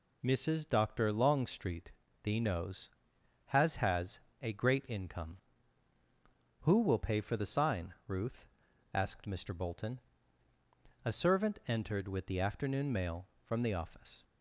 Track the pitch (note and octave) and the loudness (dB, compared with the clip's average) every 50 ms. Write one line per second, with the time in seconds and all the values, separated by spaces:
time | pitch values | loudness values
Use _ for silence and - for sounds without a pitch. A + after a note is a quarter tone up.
0 | _ _ _ _ - A#2+ C3 - - D#3 D#3+ D#3+ D3+ - B2+ G#2+ A2 - - - | _ _ _ _ 0 2 2 2 2 0 0 -2 0 2 4 4 4 2 2 0
1 | A2 G#2+ G#2 G#2+ B2 C#3+ D3 C#3 B2 - - - - F#2+ E2+ E2 - - - _ | 2 2 4 4 4 4 4 2 0 -4 -6 -6 -4 -4 -4 -4 -8 -14 -20 _
2 | _ _ _ _ - G#2+ G#2+ A2+ A#2 G#2+ F2+ E2+ F2 F#2+ F#2+ - - - _ _ | _ _ _ _ -2 0 0 2 2 2 0 0 -2 -4 -6 -10 -12 -16 _ _
3 | _ _ _ _ _ _ _ _ _ - - C3+ D#3 E3 - - B2 G2 F2+ F2 | _ _ _ _ _ _ _ _ _ 2 4 4 4 4 2 0 2 2 2 2
4 | F2 F#2 - - - - _ _ C3 A#2 G#2 G#2 - B2 C3+ C3+ - - A#2 G2 | 0 -4 -8 -10 -12 -20 _ _ -6 -6 -4 0 2 2 2 2 -2 -4 -6 -6
5 | F#2 F2 - F#2 D#2+ D#2+ F2+ F#2+ _ _ _ _ _ _ _ _ _ _ _ _ | -6 -6 -6 -6 -6 -6 -10 -14 _ _ _ _ _ _ _ _ _ _ _ _
6 | _ _ _ _ _ - _ _ _ _ _ _ - D3 F#3 A3+ A#3 F#3+ A#2+ G2+ | _ _ _ _ _ -20 _ _ _ _ _ _ 2 2 4 4 4 2 2 2
7 | - - G#2+ G#2+ - - A#2 G2+ G#2 - - D3 D3 D#3 A#2+ F2+ E2 F2+ F2+ - | 2 0 0 -2 0 -2 -4 -2 -2 0 0 0 2 0 0 -2 -4 -8 -12 -16
8 | _ - G2 F#2 G#2 C3 - - - - _ _ _ _ _ _ _ _ - G2 | _ -4 -2 -2 -2 -4 -6 -10 -20 -20 _ _ _ _ _ _ _ _ 0 0
9 | F#2+ - - - - G#2 G2 F2+ - - F#2+ E2 F#2 F2 E2+ - - A2 B2+ B2+ | 0 0 -4 -8 -6 -6 -6 -6 -6 -8 -6 -4 -4 -4 -4 -4 -6 -6 -6 -8
10 | _ _ _ _ _ _ _ _ _ _ _ _ _ _ _ _ _ - - _ | _ _ _ _ _ _ _ _ _ _ _ _ _ _ _ _ _ -20 -20 _
11 | - A#2+ A2 - - F3 F#3+ F#3+ G#3 G#3+ G3+ - - - A#2 A2+ G2+ - G#2+ G2 | -4 -4 -2 2 4 4 4 4 2 0 -2 -4 -4 -2 -2 -2 0 -2 -2 -2
12 | F#2+ G2+ F#2+ F#2+ - - F#2+ F2+ F#2 G#2 - - D3 C3+ C3+ C3+ C#3+ C#3+ B2 F#2+ | -2 -2 -2 -4 -2 0 0 2 2 0 0 -2 -2 -2 0 0 0 0 0 0
13 | F#2 F2 E2 F2 F2+ _ _ _ _ - A#2 A#2 A#2+ A2+ G2+ E2+ D#2+ - - - | 0 0 -2 -4 -8 _ _ _ _ -4 -2 0 2 0 0 0 -2 -6 -10 -18
14 | - - - - - _ _ _ | -16 -18 -18 -18 -20 _ _ _